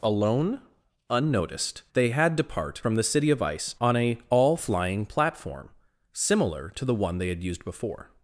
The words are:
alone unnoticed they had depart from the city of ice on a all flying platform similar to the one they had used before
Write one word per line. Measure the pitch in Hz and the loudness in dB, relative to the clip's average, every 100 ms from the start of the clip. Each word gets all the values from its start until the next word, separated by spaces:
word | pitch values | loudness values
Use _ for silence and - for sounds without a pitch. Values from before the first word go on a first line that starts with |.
alone | 110 104 104 120 175 269 - _ _ _ _ | 2 2 2 2 0 -2 -10 _ _ _ _
unnoticed | 123 151 117 80 - - - _ | 0 2 2 0 -4 -8 -8 _
they | 131 120 | 0 2
had | 131 165 160 | 2 2 2
depart | - - 73 | -2 -4 -6
from | - 120 | -4 0
the | 110 | 0
city | 110 147 147 | 2 2 2
of | 135 | 2
ice | 76 80 - - | 0 -4 -8 0
on | 120 120 | 2 4
a | 120 117 - | 2 -2 2
all | 123 135 | 4 4
flying | 165 - 95 90 98 | 2 0 0 0 -2
platform | 104 - 156 - - 67 - - _ _ _ | -2 -2 -2 -2 -12 -12 -14 -20 _ _ _
similar | - - 208 120 73 80 | -6 2 2 2 -2 -10
to | - | -6
the | 131 | -2
one | 113 92 90 | 0 0 0
they | 90 | -2
had | 85 | -2
used | 90 87 | -4 -6
before | - - 107 - - _ | -10 -8 -8 -8 -16 _